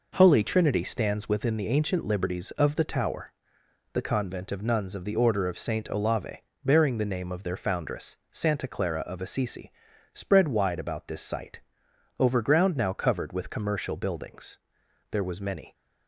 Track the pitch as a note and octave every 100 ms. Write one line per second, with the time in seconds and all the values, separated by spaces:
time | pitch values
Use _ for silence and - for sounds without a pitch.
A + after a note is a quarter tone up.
0 | _ - F#3 C3 G#2 F#3 E3 F#2+ E2+ -
1 | G#2+ G#2 - G#2 A#2+ A2 F#2+ C3+ D3+ F3+
2 | - G#2 F2+ F2+ - - D3 D3+ D#3 C#3
3 | G2 - - _ _ _ _ _ _ -
4 | - A2+ F#2 F#2 F#2 G2 A2 A2+ F#2+ F#2+
5 | F#2 G#2 A#2+ G2+ F2+ F2 - A2 - F#2+
6 | G#2 A2+ - - _ _ C3 D#3 D3 A#2
7 | G#2 F#2 F2+ F2+ F2 F2+ - F2+ D2+ B1+
8 | - - _ - D#3+ D3+ - - F2+ D#2+
9 | - F2+ F#2 - B2 - - _ _ _
10 | _ - - G3 E3 A2 G2 E2+ D#2 D2+
11 | - D#2 - B1 - - _ _ _ _
12 | _ - B2+ B2 A2 D#3 F#3+ C#3+ G2+ F#2+
13 | C3+ F#2+ D#2 F2+ - G#2+ G#2 G2+ - D#2+
14 | G2 E2 A#1+ - - - _ _ _ _
15 | _ G#2 F#2 F#2 G2+ F2 B1+ _ _ _